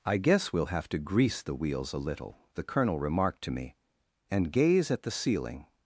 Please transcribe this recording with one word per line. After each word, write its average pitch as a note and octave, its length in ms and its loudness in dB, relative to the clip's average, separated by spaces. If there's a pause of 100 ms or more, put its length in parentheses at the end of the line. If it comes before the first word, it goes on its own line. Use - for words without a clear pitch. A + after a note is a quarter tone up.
"I G#2 120 2
guess D3+ 340 2
we'll D#2+ 160 2
have E2 220 -4
to F2+ 80 -2
grease G2+ 440 2
the D2 120 -6
wheels C2+ 400 -4
a D#2 40 -4
little," C#2 400 -6 (180)
the E2 80 -6
Colonel A2 360 0
remarked E2+ 440 0
to - 80 -4
me, B1+ 240 -6 (540)
and F#2 220 0
gaze E3 380 4
at B2+ 140 -2
the A#2 80 -6
ceiling.... C2+ 560 -2 (180)